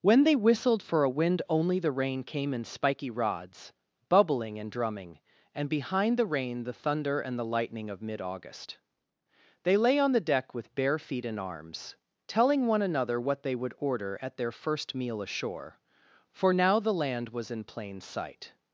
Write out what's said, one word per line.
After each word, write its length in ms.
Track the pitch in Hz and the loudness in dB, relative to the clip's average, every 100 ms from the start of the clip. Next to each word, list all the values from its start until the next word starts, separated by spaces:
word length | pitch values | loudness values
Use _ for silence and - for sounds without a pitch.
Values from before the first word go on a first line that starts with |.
When 220 | 185 240 | 8 8
they 120 | 294 | 8
whistled 460 | 285 208 233 254 226 | 6 4 4 4 2
for 220 | - 160 | 2 4
a 60 | 139 | 4
wind 340 | 135 165 180 - | 4 2 2 2
only 300 | 160 175 185 | 2 2 2
the 140 | 160 | 0
rain 320 | 131 135 131 | 0 -2 -2
came 320 | 127 143 143 | -4 -4 -2
in 100 | 123 | -4
spiky 460 | 113 - 139 139 135 | -6 -2 -2 0 -6
rods, 600 | 113 110 90 92 - - _ _ _ _ | -2 0 -2 -8 -18 -20 _ _ _ _
bubbling 480 | 185 175 131 113 107 | 4 4 0 -2 -6
and 140 | 107 | -6
drumming, 480 | 120 117 104 90 80 _ _ _ | -2 -4 -4 -12 -18 _ _ _
and 160 | - 143 | -6 -2
behind 480 | 151 127 190 214 240 | -2 0 0 2 2
the 80 | |
rain 380 | 214 147 127 120 | 0 0 -2 -4
the 100 | 120 | -6
thunder 480 | - 151 151 143 143 | -2 -2 0 0 -2
and 160 | 131 120 | -2 -4
the 80 | |
lightning 420 | 113 117 117 113 107 | 0 0 -2 -4 -8
of 140 | 95 | -6
mid 180 | 110 107 | -6 -6
August. 600 | 92 95 - - - - _ _ _ _ _ _ _ _ | -6 -6 -10 -16 -18 -20 _ _ _ _ _ _ _ _
They 160 | 175 202 | 0 2
lay 220 | 233 285 | 4 4
on 120 | 277 | 4
the 160 | 254 151 | 2 2
deck 280 | 135 - | 0 0
with 180 | 120 - | -10 -6
bare 240 | - 135 156 | -2 0 0
feet 260 | - 127 | -2 -4
and 160 | 123 107 | -4 -6
arms, 580 | 95 80 80 80 - - _ _ | -6 -8 -12 -14 -14 -18 _ _
telling 400 | - 220 254 285 | -4 2 2 4
one 160 | 240 214 | 2 2
another 400 | 196 151 120 120 | 2 0 0 0
what 220 | 123 139 | -2 -2
they 100 | 139 | -2
would 220 | 123 123 - | -2 -4 -4
order 400 | 143 123 98 98 | -2 -2 -4 -6
at 140 | 131 - | -8 -6
their 140 | 120 | -6
first 440 | - - 151 - | -4 -4 -4 -4
meal 260 | 135 123 110 | -4 -4 -4
ashore; 580 | 98 - 120 85 71 - _ _ _ _ _ | -6 -4 -6 -6 -12 -16 _ _ _ _ _
for 200 | - 185 | 0 2
now 300 | 185 185 214 | 4 4 4
the 140 | 214 | 2
land 340 | 185 143 120 117 | 0 0 -2 -4
was 220 | 117 113 | -6 -6
in 140 | 113 107 | -8 -8
plain 340 | - 104 98 | -10 -10 -12
sight. 540 | - 113 78 - - _ _ | -10 -8 -8 -12 -20 _ _